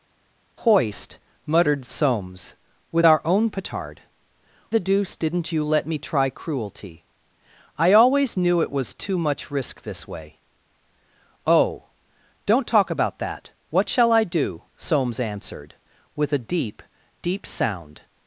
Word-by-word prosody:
"Hoist," 195 - +2 0.3
muttered 150 -5 +2
Soames, 95 - -2 0.4
"with 165 0 +4
our 155 -1 +8
own 205 +7 +3
petard. 195 -2 -7 0.7
The 225 - +2
deuce 195 0 0
didn't 170 +1 -2
you 155 -2 0
let 155 0 +1
me 160 0 -2
try 140 -2 0
cruelty? 105 - -7 0.7
I 165 +4 +4
always 250 +3 +5
knew 175 -1 +3
it - - -1
was 135 -3 -3
too 195 -2 -3
much 150 -4 -2
risk 140 -4 -4
this - - -8
way." 75 -1 -11 1.1
"Oh! - - +2 0.6
Don't 235 +4 +3
talk 210 -4 +4
about - - -1
that! - - -6 0.2
What - - +1
shall 235 -2 +4
I 225 0 +6
do?" 155 - -2
Soames 130 -6 0
answered, 105 -10 -6 0.4
with 150 -1 -1
a 145 - +2
deep, 120 -3 -4 0.4
deep 185 +3 -3
sound. 85 -8 -4
155 Hz, 135 wpm, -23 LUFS, 125-190 Hz, 1.1 s, our